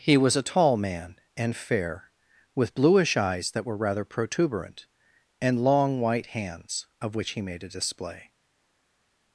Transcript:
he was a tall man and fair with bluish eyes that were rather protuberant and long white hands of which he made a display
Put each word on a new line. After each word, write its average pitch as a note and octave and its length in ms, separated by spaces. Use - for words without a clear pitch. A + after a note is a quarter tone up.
he D3 160
was C3 180
a C#3 60
tall D3 360
man F2 420
and A#2 180
fair F2+ 540
with B2 200
bluish E3+ 440
eyes F#2 340
that G#2+ 140
were G#2+ 120
rather G2+ 280
protuberant A2+ 840
and B2+ 240
long C#3 360
white A#2 260
hands - 600
of A2 160
which G#2 140
he A2+ 100
made F#2 240
a F2+ 40
display F2+ 640